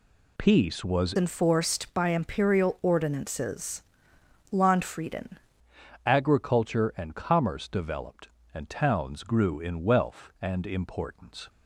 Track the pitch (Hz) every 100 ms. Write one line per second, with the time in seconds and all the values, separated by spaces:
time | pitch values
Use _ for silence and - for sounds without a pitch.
0 | _ _ _ - - 190 87 - 90 90
1 | 90 180 180 - 170 160 170 - - -
2 | 175 170 165 - 202 196 185 - 180 170
3 | 151 139 - - 113 - - - _ _
4 | _ _ _ _ _ 196 190 185 - -
5 | 160 - - - _ _ _ - - -
6 | - 139 139 139 - 120 110 117 110 -
7 | 85 - - 170 117 67 - 101 80 71
8 | 60 - - _ _ 80 73 - 147 98
9 | 67 73 - 113 98 76 85 82 87 120
10 | 60 - - _ 92 92 95 95 90 -
11 | - - - - - _